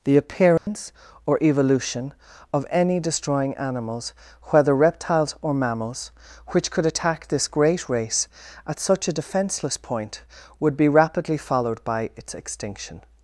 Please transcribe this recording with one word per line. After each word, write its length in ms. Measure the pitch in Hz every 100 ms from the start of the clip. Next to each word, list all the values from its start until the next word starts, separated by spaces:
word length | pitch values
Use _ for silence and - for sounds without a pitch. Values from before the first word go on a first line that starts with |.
The 140 | - 143
appearance, 720 | - - 180 170 - 208 - _ - - -
or 100 | 147
evolution, 720 | 156 143 135 131 - 120 135 - - - -
of 140 | 143 -
any 280 | 175 180 180
destroying 560 | 165 - - 139 135
animals, 580 | - 135 127 113 117 - - - -
whether 300 | - 156 143
reptiles 600 | 135 160 - - 160 147 -
or 100 | 156
mammals, 560 | 139 123 113 113 127 - _ - - -
which 240 | 180 -
could 160 | - 160
attack 420 | - 175 160 -
this 200 | 143 -
great 420 | 151 147 175 -
race 380 | 123 110 - - - - - -
at 140 | 151
such 300 | - 190 -
a 40 |
defenseless 600 | 156 - 190 196 - 143 -
point 460 | - 117 107 - - - - _
would 200 | 156 139
be 100 | 147
rapidly 480 | 151 160 - 160 151
followed 480 | - 131 120 113
by 280 | - 113 113 -
its 180 | -
extinction. 680 | 82 - - 107 95 - 82 _ _